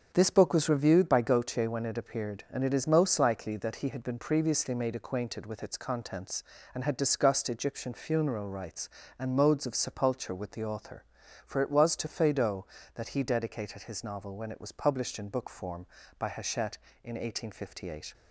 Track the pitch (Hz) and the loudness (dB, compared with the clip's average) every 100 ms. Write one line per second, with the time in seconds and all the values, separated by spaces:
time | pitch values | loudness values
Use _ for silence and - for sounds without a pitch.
0 | _ - 185 - 180 165 156 143 147 170 | _ 4 6 8 8 6 4 4 8 6
1 | 180 127 113 123 120 - 113 117 113 113 | 6 4 4 2 2 -2 -2 -2 -4 -6
2 | - 120 104 101 - 127 131 135 151 156 | -6 -6 -6 -8 -8 -2 0 0 4 4
3 | 190 - 131 110 - 107 113 - 139 127 | 4 2 2 0 -4 -4 -4 -4 -6 -4
4 | 127 120 - 156 160 151 - 120 117 113 | -6 -6 0 0 2 0 -2 -2 -2 -4
5 | - 127 120 - 104 107 117 - - 120 | -4 -4 -4 -6 -8 -8 -8 -8 -6 -6
6 | - 92 - - - - - 131 131 131 | -6 -10 -8 -10 -10 -20 -12 -4 -4 -2
7 | 135 - 143 139 - 113 143 - 127 120 | -2 4 4 4 -4 -4 -4 -4 -10 -10
8 | - 160 151 113 101 95 87 - - - | -2 0 0 -2 -4 -6 -8 -10 -14 -14
9 | - - 131 131 147 151 123 - - - | -20 -8 -2 4 4 4 0 -4 -6 2
10 | 131 127 - 92 101 - 110 107 - - | 0 0 -6 -6 -8 -6 -6 -6 -10 -18
11 | _ _ - - _ 139 135 143 165 - | _ _ -20 -20 _ -2 2 4 4 2
12 | 156 - 156 135 113 98 - - - - | -6 2 2 4 2 0 -8 -20 -16 -10
13 | 117 139 127 120 110 - 104 - - 104 | -4 -2 0 0 -2 -8 -10 -10 -10 -8
14 | 107 101 101 98 110 - - - 151 135 | -6 -8 -8 -8 -8 -8 -12 0 0 2
15 | 120 - 104 127 - - 92 87 90 - | -6 -6 -4 -6 -6 -10 -8 -8 -12 -20
16 | - _ 107 - 107 - 107 - - _ | -20 _ -6 -6 -6 -4 -4 -6 -20 _
17 | 123 113 113 - 110 - 98 - 90 78 | -10 -6 -6 -6 -10 -8 -10 -8 -10 -8
18 | - - _ | -12 -18 _